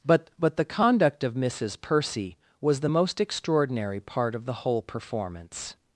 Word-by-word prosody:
But 165 -1 +4
but 160 -2 +2
the 165 - +2
conduct 210 - +4
of 125 -2 -1
Missus 120 -5 -2
Percy 115 - -1 0.2
was 145 -2 +3
the 150 0 0
most 170 +5 +2
extraordinary 130 - 0
part 120 +3 -2
of 115 -1 -8
the 125 -3 -6
whole 120 -4 0
performance. 95 -7 -8
130 Hz, 160 wpm, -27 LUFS, 110-155 Hz, 0.2 s, But